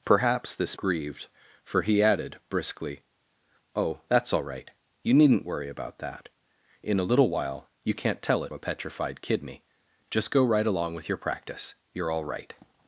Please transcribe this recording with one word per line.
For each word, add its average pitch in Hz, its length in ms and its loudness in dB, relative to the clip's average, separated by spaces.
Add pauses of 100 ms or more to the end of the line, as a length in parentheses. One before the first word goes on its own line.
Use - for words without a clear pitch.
Perhaps 120 520 2
this - 220 -2
grieved, 78 520 -4 (360)
for 117 180 0
he 104 220 4
added, 82 340 2 (100)
briskly: 78 540 -4 (720)
"Oh, 85 320 -2
that's 123 240 2
all 78 120 0
right, 67 260 -12 (320)
you 117 120 2
needn't 139 320 6
worry 73 220 -4
about 67 300 -8
that; - 320 -10 (540)
in 104 160 2
a 92 40 2
little 120 260 4
while 71 380 -4 (160)
you - 100 0
can't - 280 -2
tell 95 220 0
it 71 100 -8
a 80 60 -10
petrified - 600 -6
kidney. - 420 -4 (460)
Just - 220 -2
go 131 140 4
right 107 220 2
along 85 280 -2
with 82 140 -8
your 95 80 0
practice; - 580 -8 (180)
you're 82 180 -2
all 80 140 -2
right." - 280 -8 (340)